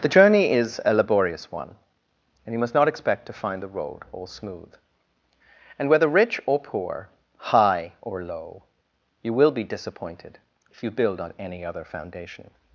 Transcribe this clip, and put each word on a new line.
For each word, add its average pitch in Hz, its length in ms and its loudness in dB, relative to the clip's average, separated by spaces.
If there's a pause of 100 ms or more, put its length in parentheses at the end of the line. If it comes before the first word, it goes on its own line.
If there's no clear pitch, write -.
The 147 80 0
journey 196 420 6
is 120 320 0
a 107 120 4
laborious 98 560 0
one, 80 180 -10 (800)
and 113 60 -8
you 117 60 -2
must 120 140 -2
not 147 140 4
expect 120 400 -4
to 110 60 -14
find 95 280 -6
the 98 60 -10
road 87 320 -8 (140)
all 92 120 -12
smooth. 90 440 -14 (1080)
And 139 120 -2
whether 156 180 6
rich 202 380 2
or 139 120 2
poor, 92 520 -8 (260)
high 92 640 2
or 95 200 -8
low, 85 400 -12 (600)
you 113 80 -4
will 143 200 4
be 120 120 -6
disappointed 90 760 -12 (320)
if - 140 -16
you 110 80 -6
build 107 300 0
on 85 180 -8
any 90 240 -10
other 85 220 -8
foundation. 87 640 -14 (240)